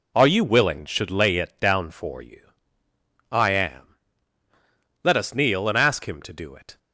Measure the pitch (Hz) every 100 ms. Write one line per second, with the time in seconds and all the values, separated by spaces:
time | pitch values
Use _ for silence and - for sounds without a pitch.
0 | _ 110 135 208 156 117 95 73 76 -
1 | 87 95 104 87 85 _ 101 95 82 -
2 | 82 64 60 - _ _ _ _ _ _
3 | _ _ _ 117 104 98 90 65 _ _
4 | _ _ _ _ _ _ _ _ _ _
5 | 170 139 - 113 143 95 107 107 147 143
6 | - 76 - - 73 69 - - _